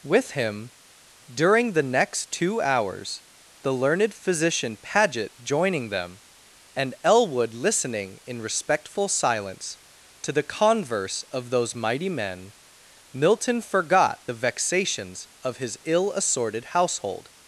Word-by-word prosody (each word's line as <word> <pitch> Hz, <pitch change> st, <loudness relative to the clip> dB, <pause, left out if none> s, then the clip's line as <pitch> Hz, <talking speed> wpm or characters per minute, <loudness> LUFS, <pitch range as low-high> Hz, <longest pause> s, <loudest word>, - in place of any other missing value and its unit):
With 260 Hz, -, +2 dB
him, 110 Hz, -2 st, -4 dB, 0.6 s
during 210 Hz, -, +4 dB
the 155 Hz, -, +3 dB
next 130 Hz, -1 st, 0 dB
two 185 Hz, +7 st, -1 dB
hours 135 Hz, -2 st, -1 dB, 0.4 s
the 135 Hz, -, -1 dB
learned 155 Hz, -, +2 dB
physician 165 Hz, -, 0 dB
Paget 205 Hz, -, 0 dB
joining 145 Hz, -, 0 dB
them, 90 Hz, -2 st, -5 dB, 0.6 s
and 135 Hz, -1 st, -2 dB
Elwood 125 Hz, -, +4 dB
listening 115 Hz, -, -1 dB
in 120 Hz, -2 st, -10 dB
respectful 150 Hz, -, -1 dB
silence 105 Hz, -, -1 dB, 0.5 s
to -, -, -3 dB
the 150 Hz, 0 st, +1 dB
converse 215 Hz, -, +1 dB
of 125 Hz, -2 st, -6 dB
those 120 Hz, -1 st, 0 dB
mighty 120 Hz, +10 st, -2 dB
men 100 Hz, -, -6 dB, 0.6 s
Milton 230 Hz, -, +2 dB
forgot 185 Hz, -3 st, +3 dB
the 125 Hz, -, -5 dB
vexations 120 Hz, -, -1 dB, 0.2 s
of 130 Hz, -2 st, -4 dB
his 125 Hz, -5 st, -6 dB
ill 175 Hz, +5 st, +1 dB
assorted 120 Hz, -, 0 dB
household. 175 Hz, 0 st, -1 dB
135 Hz, 120 wpm, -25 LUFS, 115-185 Hz, 0.6 s, during